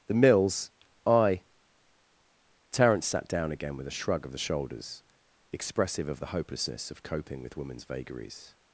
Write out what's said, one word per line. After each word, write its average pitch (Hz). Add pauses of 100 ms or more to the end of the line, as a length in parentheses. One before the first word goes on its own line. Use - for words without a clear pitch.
The 104
mills 110 (340)
I" 110 (1300)
Terence 113
sat -
down 80
again 71
with 67
a 67
shrug 82
of 67
the 67
shoulders, 67 (500)
expressive -
of 71
the 71
hopelessness 67
of -
coping 78
with 62
woman's 67
vagaries. 64 (200)